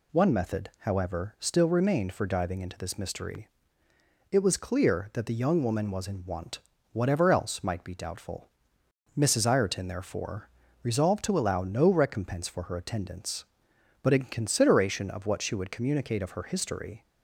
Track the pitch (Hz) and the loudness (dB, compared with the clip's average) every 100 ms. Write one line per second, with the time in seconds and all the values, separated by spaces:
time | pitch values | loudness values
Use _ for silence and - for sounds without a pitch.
0 | _ 156 196 107 87 92 95 _ - 95 | _ 2 4 2 0 -6 -8 _ -2 0
1 | 92 87 92 _ - 170 165 175 196 160 | 0 -4 -6 _ -2 2 4 4 2 0
2 | 92 - 98 92 90 92 90 - 92 - | -2 -4 -2 0 -2 -4 -8 -8 -8 -6
3 | 95 - 92 98 107 _ _ _ _ _ | -8 -8 -10 -10 -16 _ _ _ _ _
4 | _ _ _ 196 190 - - 262 175 87 | _ _ _ 2 4 0 -2 2 4 2
5 | 101 - 110 113 131 170 123 110 107 95 | -2 -6 -4 -2 2 2 2 0 -2 -4
6 | 90 95 90 85 82 - _ _ _ 110 | -6 -10 -8 -8 -8 -14 _ _ _ -2
7 | 123 143 180 139 - - 95 85 - 90 | 0 4 6 4 2 -6 -4 -4 -8 -8
8 | 85 85 - 85 _ _ _ _ _ _ | -8 -8 -10 -12 _ _ _ _ _ _
9 | _ - 143 117 113 135 98 - 92 87 | _ 0 2 4 4 4 2 -2 -6 -8
10 | 92 98 92 104 - _ _ _ 120 117 | -8 -8 -6 -8 -12 _ _ _ -4 2
11 | 160 208 - 185 107 92 92 107 175 175 | 2 2 0 2 2 0 0 4 6 6
12 | 139 - 90 90 85 - 90 87 - 113 | 2 0 -4 -6 -6 -8 -6 -6 -4 -6
13 | 92 87 - - - _ _ _ _ _ | -6 -8 -10 -10 -12 _ _ _ _ _
14 | 131 135 127 - 110 - 277 143 98 - | 2 2 0 -6 -4 4 6 6 4 -2
15 | 98 95 101 101 - 104 90 - 123 147 | -6 -4 -2 -2 -2 -4 -6 -4 -2 -2
16 | - 107 92 - - 185 - - 92 113 | -2 -4 -4 -8 -6 -6 -6 -6 -8 -14
17 | _ _ | _ _